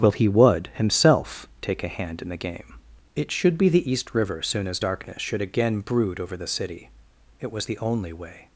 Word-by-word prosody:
Well, 110 - +7
he 105 +2 +2
would 105 -5 +6
himself 110 -2 +4
take - - -4
a - - -2
hand 85 -1 -8
in - - -10
the 90 - -7
game. 85 0 -9 0.4
It - - -3
should 180 -2 +3
be 190 +3 +5
the 175 -6 +3
East 130 -1 -3
River 105 -7 -1
soon 100 +4 -1
as 90 0 -3
darkness - - -5
should 105 - -3
again 110 +2 -1
brood 110 -4 -1
over 90 0 -7
the 85 -1 -10
city. - - -5 0.5
It - - -7
was 105 -1 -5
the 110 - -6
only 110 -7 -3
way. 85 +1 -15
105 Hz, 210 wpm, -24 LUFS, 90-115 Hz, 0.5 s, Well